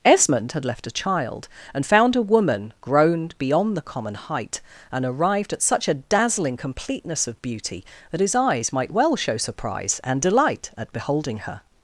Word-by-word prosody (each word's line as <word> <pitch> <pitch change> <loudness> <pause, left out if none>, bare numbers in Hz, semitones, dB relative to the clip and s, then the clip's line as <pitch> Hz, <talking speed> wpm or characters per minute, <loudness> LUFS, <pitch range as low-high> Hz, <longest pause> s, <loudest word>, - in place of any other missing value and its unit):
Esmond 125 - +6
had 150 -4 -4
left 120 -2 -5
a - - -7
child 180 - -3 0.3
and 140 0 -2
found 230 +4 +6
a 245 - +4
woman, 200 - +2
grown 160 +7 +3
beyond 160 +10 +1
the 160 - -4
common 110 -7 -9
height; 105 - -6 0.3
and 130 0 -2
arrived 180 +10 0
at - - -6
such - - +3
a - - +4
dazzling 180 - +1
completeness 155 - -4
of 120 -2 -11
beauty, 110 -7 -7 0.3
that 165 - -5
his 200 +5 +2
eyes 250 - +2
might 130 -2 -2
well - - +3
show - - -1
surprise - - -3
and 130 +1 -2
delight 245 +12 +2
at - - -10
beholding 140 -6 -3
her. 95 - -10
150 Hz, 175 wpm, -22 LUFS, 125-200 Hz, 0.3 s, Esmond